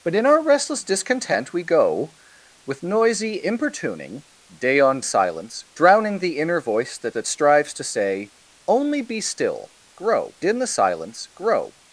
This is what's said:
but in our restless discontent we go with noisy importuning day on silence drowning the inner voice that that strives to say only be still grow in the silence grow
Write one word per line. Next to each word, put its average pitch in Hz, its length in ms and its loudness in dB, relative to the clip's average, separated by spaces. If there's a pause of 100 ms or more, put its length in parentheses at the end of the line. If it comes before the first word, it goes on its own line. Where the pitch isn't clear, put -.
but 170 120 -2
in 220 100 2
our 302 160 6
restless 285 420 0
discontent 190 680 -2
we 175 100 -2
go 143 520 2 (500)
with - 180 -8
noisy 214 600 0
importuning 139 800 -6 (320)
day 131 240 2
on 135 240 4
silence 92 680 -2
drowning 202 460 4
the 170 180 -4
inner 165 220 0
voice 117 380 -2
that - 180 -8
that 110 180 -6
strives 147 480 2
to 139 100 -10
say 101 480 -2 (360)
only 285 340 0
be 226 180 -6
still - 520 -4 (220)
grow 156 500 -2
in 220 160 0
the 254 80 -4
silence 92 640 -2
grow 180 400 -2 (180)